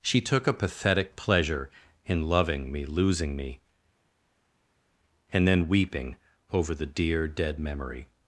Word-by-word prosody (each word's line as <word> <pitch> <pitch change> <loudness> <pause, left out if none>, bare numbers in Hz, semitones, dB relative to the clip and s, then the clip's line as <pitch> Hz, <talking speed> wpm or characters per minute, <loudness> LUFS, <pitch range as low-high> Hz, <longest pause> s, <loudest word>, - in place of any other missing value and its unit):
She 125 - +3
took 135 +1 +1
a - - +5
pathetic 95 0 0
pleasure 75 -5 +1 0.4
in 80 -4 -1
loving 85 -6 +1
me, 70 -1 -5
losing 85 -2 0
me, 70 -2 -9 1.7
and 95 -2 +5
then 90 -3 +4
weeping 95 -10 0 0.4
over 85 -3 0
the 75 - -5
dear 80 +2 -1
dead 75 0 -3
memory. 70 -4 -8
80 Hz, 130 wpm, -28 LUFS, 75-90 Hz, 1.7 s, a